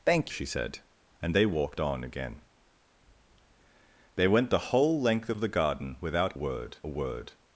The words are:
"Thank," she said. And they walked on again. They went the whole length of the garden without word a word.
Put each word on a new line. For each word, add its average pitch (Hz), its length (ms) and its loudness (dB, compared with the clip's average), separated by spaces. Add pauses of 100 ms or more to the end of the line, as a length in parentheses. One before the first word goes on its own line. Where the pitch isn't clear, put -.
"Thank," 165 260 2
she - 180 -8
said. - 340 -6 (420)
And 85 140 -2
they 104 120 8
walked 78 340 0
on 69 240 -2
again. 64 380 -10 (1700)
They 92 120 4
went 120 220 4
the 95 80 4
whole 147 440 2
length 113 280 2
of 104 100 -4
the 110 80 0
garden 71 520 -2
without 87 340 0
word 64 500 -6
a 78 60 -8
word. 65 440 -6 (240)